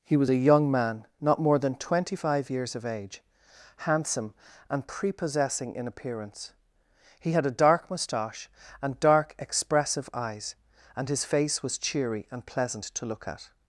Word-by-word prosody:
He 150 Hz, -, +3 dB
was 135 Hz, -2 st, +4 dB
a 130 Hz, -, +5 dB
young 150 Hz, +2 st, +6 dB
man, 115 Hz, -4 st, 0 dB, 0.2 s
not 150 Hz, 0 st, +4 dB
more 150 Hz, -2 st, +5 dB
than 135 Hz, -2 st, -1 dB
twenty 180 Hz, +6 st, -1 dB
five 145 Hz, -7 st, -1 dB
years 125 Hz, -2 st, -4 dB
of 120 Hz, -1 st, -8 dB
age, 105 Hz, -4 st, -7 dB, 0.6 s
handsome 145 Hz, -8 st, -1 dB, 0.3 s
and 140 Hz, -3 st, -3 dB
prepossessing 150 Hz, -9 st, -2 dB
in 125 Hz, -1 st, -6 dB
appearance. 115 Hz, -5 st, -9 dB, 0.7 s
He 165 Hz, -, -2 dB
had 160 Hz, -4 st, +3 dB
a -, -, +1 dB
dark 155 Hz, +8 st, +5 dB
moustache 110 Hz, -, -4 dB, 0.3 s
and 135 Hz, -1 st, -5 dB
dark, 155 Hz, -1 st, +6 dB
expressive 150 Hz, -2 st, +1 dB
eyes, 110 Hz, -4 st, -6 dB, 0.4 s
and 130 Hz, +3 st, -5 dB
his 140 Hz, -3 st, +1 dB
face 150 Hz, -1 st, +1 dB
was 130 Hz, -2 st, -2 dB
cheery 115 Hz, -8 st, -2 dB
and 125 Hz, -2 st, -11 dB
pleasant 125 Hz, -6 st, -3 dB
to -, -, -6 dB
look -, -, -8 dB
at. -, -, -10 dB
135 Hz, 160 wpm, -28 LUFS, 120-150 Hz, 0.7 s, young